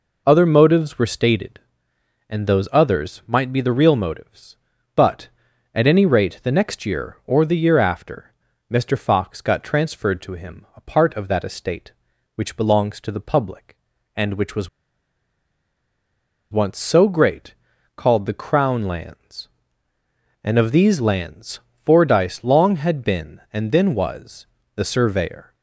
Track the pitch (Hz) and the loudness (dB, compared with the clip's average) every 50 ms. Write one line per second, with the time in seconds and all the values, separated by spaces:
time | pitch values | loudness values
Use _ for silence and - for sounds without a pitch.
0 | _ _ _ _ _ 139 151 165 180 170 151 147 156 160 165 165 156 147 - - | _ _ _ _ _ 4 6 6 6 6 6 6 6 6 6 2 0 -4 -4 -4
1 | 120 - - - 113 117 113 98 98 - _ - _ _ _ _ _ _ _ _ | -4 -4 -2 0 2 2 2 0 -2 -12 _ -20 _ _ _ _ _ _ _ _
2 | _ _ _ _ _ _ 107 107 104 101 101 95 95 - - 143 160 127 98 78 | _ _ _ _ _ _ -8 -4 0 0 0 0 0 0 2 2 2 2 0 -2
3 | 78 101 - - _ - 113 127 135 127 131 135 123 127 117 127 151 160 151 120 | -2 -8 -14 -18 _ -2 -2 -2 -2 0 -4 -2 -2 0 0 4 4 4 4 2
4 | 95 82 78 - - _ _ - - - - _ _ _ _ _ _ _ _ - | -2 -4 -6 -8 -14 _ _ -20 -20 -20 -20 _ _ _ _ _ _ _ _ 2
5 | 139 101 - - - - _ _ _ _ _ _ _ _ _ 107 117 139 160 196 | 2 2 2 -6 -20 -20 _ _ _ _ _ _ _ _ _ 0 2 4 4 4
6 | 202 175 127 110 101 87 - - _ 123 131 175 220 - - _ - 107 90 71 | 4 4 4 2 2 0 -4 -6 _ -2 -2 -2 -2 -2 -8 _ -6 -6 -6 -6
7 | 62 - - _ _ - 123 147 160 151 175 165 160 165 165 135 107 92 85 - | -8 -10 -14 _ _ -2 0 0 0 0 -2 -2 0 2 2 2 2 0 -2 -6
8 | - - - - _ _ _ _ _ _ _ _ _ _ 110 120 120 - 139 - | -12 -18 -18 -18 _ _ _ _ _ _ _ _ _ _ -4 -4 -2 -2 -4 -4
9 | - - 104 92 90 - - - _ 117 101 87 - - - 147 160 156 - _ | 0 0 0 0 0 -6 -14 -8 _ -2 -2 -2 -2 -4 -2 -2 -2 -4 -6 _
10 | - 104 95 90 - - 92 80 87 87 - - - _ _ - _ - - 156 | -4 -4 -4 -4 -8 -14 -14 -12 -14 -16 -18 -20 -20 _ _ -20 _ -2 0 2
11 | 165 160 - 110 98 95 95 87 - 98 - - _ 95 85 82 _ - _ _ | 2 2 0 -8 -6 -4 -4 -4 -4 -8 -14 -10 _ -8 -8 -8 _ -20 _ _
12 | _ _ _ _ _ _ _ - 107 - - - 113 107 104 104 101 104 104 - | _ _ _ _ _ _ _ -8 -8 -8 -4 -4 0 2 2 2 0 -4 -8 -12
13 | - - 101 104 - - - 143 110 82 - - _ _ _ _ _ _ _ _ | -12 -10 -10 -10 -6 -2 -2 -2 -2 -4 -14 -18 _ _ _ _ _ _ _ _
14 | _ _ _ 110 107 104 98 98 101 - - 110 95 87 _ _ _ _ _ _ | _ _ _ -6 -4 -4 -2 -4 -6 -4 -4 -8 -8 -8 _ _ _ _ _ _
15 | _ _ _ _ _ _ _ _ _ _ _ _ _ _ _ _ _ _ _ _ | _ _ _ _ _ _ _ _ _ _ _ _ _ _ _ _ _ _ _ _
16 | _ _ _ _ _ _ _ _ _ _ - 107 104 95 - - - - - 160 | _ _ _ _ _ _ _ _ _ _ -2 -2 -2 -2 -4 -6 -4 2 4 4
17 | 196 214 180 160 135 104 - - _ - _ _ _ _ _ _ _ _ _ - | 4 4 2 2 2 2 0 -4 _ -20 _ _ _ _ _ _ _ _ _ -2
18 | - 127 120 107 101 104 104 - - - - 147 139 135 127 117 104 95 87 82 | 0 0 0 2 0 -6 -8 -10 -6 -2 0 0 0 0 -2 -2 -4 -4 -6 -8
19 | 80 80 - _ _ _ - - - _ _ _ _ _ _ _ _ _ _ _ | -10 -14 -20 _ _ _ -20 -20 -20 _ _ _ _ _ _ _ _ _ _ _
20 | _ _ _ _ _ _ _ _ - 110 110 117 113 110 120 170 196 214 202 147 | _ _ _ _ _ _ _ _ -6 0 2 2 2 2 2 2 4 4 2 0
21 | 117 107 98 92 85 80 76 - - - - - _ _ _ _ _ - 156 170 | 0 -2 -2 -2 -6 -10 -16 -18 -16 -16 -16 -16 _ _ _ _ _ 4 4 4
22 | 170 135 120 101 92 90 - - - 120 135 156 175 202 202 147 143 175 165 139 | 6 4 4 2 2 -2 -6 -8 0 2 2 4 4 2 0 0 -2 -4 -4 -2
23 | 117 107 95 85 80 - 82 - _ _ - 107 110 107 113 170 196 196 135 101 | -2 -2 -2 -2 -4 -10 -18 -20 _ _ -6 -6 -4 0 0 0 2 2 0 -2
24 | 90 69 - - - - - - - _ _ _ _ _ _ - 117 - - 131 | -2 -4 -6 -12 -16 -18 -20 -20 -20 _ _ _ _ _ _ -6 -6 -2 0 0
25 | 120 110 98 98 85 - - - - _ _ _ | 0 0 0 -2 -4 -4 -8 -16 -20 _ _ _